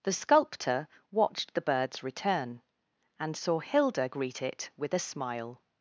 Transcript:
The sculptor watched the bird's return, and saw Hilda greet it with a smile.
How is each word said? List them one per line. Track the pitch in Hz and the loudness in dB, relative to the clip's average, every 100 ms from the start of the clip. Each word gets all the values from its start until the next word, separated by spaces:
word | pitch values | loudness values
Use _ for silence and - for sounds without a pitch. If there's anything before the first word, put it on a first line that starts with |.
The | - | -2
sculptor | 185 - 302 - - - 127 160 - _ | -4 6 6 6 -4 0 0 -2 -18 _
watched | 202 214 - - | 2 2 0 -4
the | - | -2
bird's | 156 131 131 - | 2 2 0 -4
return, | 131 - 202 180 123 120 _ _ _ _ _ _ | -10 -2 0 0 -2 -10 _ _ _ _ _ _
and | 156 | -6
saw | 151 - 165 | -4 0 0
Hilda | - 285 277 143 131 | 2 2 2 0 -2
greet | 143 131 - | -2 -4 -4
it | 131 - - - | -6 -6 -14 -6
with | 143 | -2
a | 180 | -2
smile. | - 151 127 120 117 123 _ _ | -4 -6 -6 -6 -8 -12 _ _